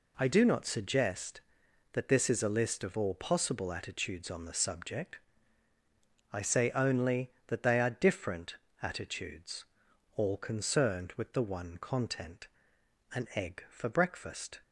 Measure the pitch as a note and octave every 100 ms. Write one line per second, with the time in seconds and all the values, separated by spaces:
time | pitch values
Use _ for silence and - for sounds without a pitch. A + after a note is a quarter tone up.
0 | _ - C3 E3 A#3+ C#3+ - A#2 F#2+ C3+
1 | A2 F2+ - - _ _ _ _ _ -
2 | - C3 - A2+ G#2+ G#2+ A2+ - G2 G#2+
3 | G2+ F2+ - F3 - B2 F#2 F2 - -
4 | - F2+ F2 F2 E2 - - E2+ - A2
5 | F3 - _ _ _ _ _ _ _ _
6 | _ _ _ G#2 G2+ C3 A#2+ C3 C3+ B2+
7 | B2+ B2+ B2+ _ - A2+ B2 A#2+ B2 A#2
8 | F#3+ - - E2+ F2 - _ _ F2 -
9 | G2+ - E2+ D#2 - - - _ _ _
10 | _ - G#2 G2+ - A2 - D3+ B2+ F#2
11 | F2+ - A2+ C3+ A2 F2+ F2 E2+ - C3
12 | A2+ - E2 E2 - _ _ _ _ _
13 | _ B2+ A#2 - F2+ - - - A#2+ E3
14 | F3+ - - - - - _